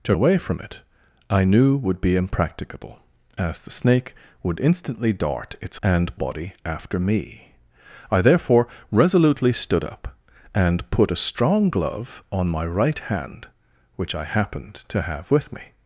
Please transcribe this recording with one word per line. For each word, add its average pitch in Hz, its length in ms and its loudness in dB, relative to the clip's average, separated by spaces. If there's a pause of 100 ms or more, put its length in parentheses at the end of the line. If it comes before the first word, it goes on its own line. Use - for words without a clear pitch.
To 104 120 2
away 107 260 4
from - 220 -4
it, - 220 -16 (480)
I 98 140 4
knew 127 340 6
would 95 240 -2
be 90 140 2
impracticable, - 840 -4 (380)
as 85 260 -4
the - 80 -8
snake 127 420 2 (300)
would 85 160 -2
instantly 120 540 0
dart 73 480 -4
its - 220 -10
and 87 340 2
body 78 380 -6 (120)
after 85 360 -6
me. 95 540 -4 (560)
I 92 120 2
therefore 120 460 4 (220)
resolutely 147 640 4
stood - 320 -2
up, - 320 -14 (380)
and 87 360 2
put 104 200 2
a 87 60 -2
strong 139 540 0
glove 95 600 -6
on 90 180 0
my 82 180 -2
right 104 320 0
hand, - 500 -8 (480)
which 90 180 -6
I 78 100 -6
happened 80 640 -6
to 104 140 -2
have 82 280 -8
with 143 220 0
me. - 200 -16 (140)